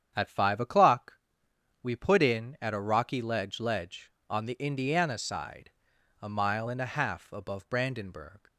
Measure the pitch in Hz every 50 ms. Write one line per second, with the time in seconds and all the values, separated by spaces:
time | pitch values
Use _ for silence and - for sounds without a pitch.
0 | _ _ _ 104 98 - - - 101 98 104 104 120 - - 202 190 156 120 -
1 | _ - - _ _ _ _ _ _ _ _ _ _ _ _ _ - 123 120 -
2 | - - 196 196 151 127 117 113 113 120 151 - - 110 104 104 101 107 107 113
3 | 120 - 143 127 117 113 117 110 98 101 - - 113 117 113 98 87 90 - -
4 | - _ _ _ _ _ 104 107 110 117 123 _ 139 147 143 131 131 135 156 175
5 | 175 156 117 101 - - 101 80 71 57 - - - - _ _ _ _ _ _
6 | _ _ _ _ - 104 104 104 101 101 104 110 113 120 123 127 131 120 - 151
7 | 139 113 90 - - - - 104 98 - 98 98 - _ 123 123 127 131 131 117
8 | 101 92 87 80 73 73 - - _ _ _